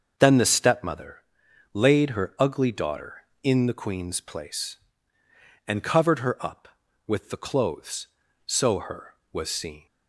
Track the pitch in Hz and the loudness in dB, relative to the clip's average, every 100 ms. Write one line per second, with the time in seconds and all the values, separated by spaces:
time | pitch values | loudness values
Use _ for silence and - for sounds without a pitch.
0 | _ _ 139 135 107 - 123 117 90 80 | _ _ 6 8 4 4 2 2 -4 -8
1 | 76 - _ _ _ _ _ 98 127 147 | -12 -20 _ _ _ _ _ 2 4 4
2 | 143 107 92 - 139 139 131 - 76 71 | 2 -2 -6 0 -2 0 -2 -2 -4 -4
3 | 69 - _ _ 135 131 123 - 107 92 | -10 -18 _ _ 2 2 2 -2 -6 -6
4 | 90 - - 80 76 - - - _ _ | -6 -8 -10 -14 -10 -10 -10 -14 _ _
5 | _ _ _ _ - _ - 104 - 165 | _ _ _ _ -20 _ -6 -6 2 2
6 | 160 143 127 - - - - _ _ _ | 2 0 -2 -4 -8 -10 -20 _ _ _
7 | - 104 - - - 139 104 73 - - | -4 -4 -4 -12 -4 -2 -2 -4 -12 -12
8 | - _ _ _ - - 127 92 - 82 | -14 _ _ _ -6 0 0 0 -6 -12
9 | - _ _ 87 80 - 82 73 _ _ | -14 _ _ -8 -6 -8 -8 -14 _ _